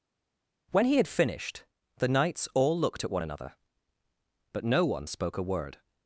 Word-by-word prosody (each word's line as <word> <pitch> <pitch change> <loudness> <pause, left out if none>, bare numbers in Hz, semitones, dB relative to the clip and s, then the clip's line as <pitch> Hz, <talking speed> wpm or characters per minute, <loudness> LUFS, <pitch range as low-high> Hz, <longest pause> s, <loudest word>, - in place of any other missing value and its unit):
When 195 +6 +5
he 275 +4 +4
had 245 - +5
finished, - - -1 0.4
the 125 - +2
knights 140 +6 +2
all 140 +5 +4
looked 165 - -1
at - - -5
one 90 -3 -1
another, 75 -3 -9 1.0
but - - -5
no - - +4
one 75 +1 -3
spoke 85 +3 -5
a 95 - -3
word. 90 -7 -5
125 Hz, 170 wpm, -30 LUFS, -, 1.0 s, When